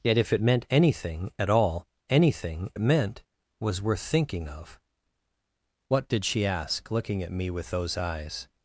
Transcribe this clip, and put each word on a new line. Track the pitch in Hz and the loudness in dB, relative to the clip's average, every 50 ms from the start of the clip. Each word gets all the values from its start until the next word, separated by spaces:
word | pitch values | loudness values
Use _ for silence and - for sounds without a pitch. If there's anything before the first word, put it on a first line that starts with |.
| - | 2
Yet | 120 110 | 4 4
if | 117 110 - 120 | 4 4 2 2
it | 98 | 2
meant | 107 120 127 120 - _ | 4 4 4 2 2 _
anything | 127 143 175 160 - - - 85 80 80 92 - _ | 4 6 6 6 4 0 -4 -8 -6 -6 -8 -8 _
at | - 101 92 | -2 2 4
all, | 104 117 110 85 80 85 - _ _ _ _ - | 4 4 4 4 0 -4 -8 _ _ _ _ 2
anything | 127 147 175 151 - - - 85 80 82 92 - _ | 4 6 6 4 2 0 -6 -8 -6 -6 -8 -8 _
it | - | -2
meant | 107 120 151 160 113 92 - - _ _ _ _ _ _ _ _ | 2 2 2 2 2 -2 -6 -12 _ _ _ _ _ _ _ _
was | 113 107 92 92 | -4 -4 -2 -2
worth | 101 110 104 - | -2 -2 -2 -2
thinking | - - - 160 156 - - 87 80 76 | -2 -2 0 0 0 0 -4 -8 -8 -8
of. | 71 73 82 - - _ _ _ _ _ _ _ _ _ _ _ _ _ _ _ _ _ _ _ _ _ _ | -10 -12 -14 -16 -20 _ _ _ _ _ _ _ _ _ _ _ _ _ _ _ _ _ _ _ _ _ _
What | _ 131 135 131 _ | _ -2 -2 0 _
did | - 110 98 | -2 -2 -2
she | - - 113 101 | -2 -2 0 0
ask, | 98 95 85 78 - - - - - | 0 -2 -4 -4 -6 -8 -8 -6 -4
looking | 110 113 - - 104 95 | -4 -4 -4 -4 -6 -6
at | 90 87 | -6 -6
me | 87 92 92 90 | -4 -4 -4 -4
with | 87 87 80 - | -4 -6 -6 -4
those | - 90 87 87 - | -4 -4 -4 -4 -4
eyes? | 90 90 85 82 78 76 78 - - - _ _ _ | -4 -4 -4 -6 -6 -8 -10 -12 -12 -14 _ _ _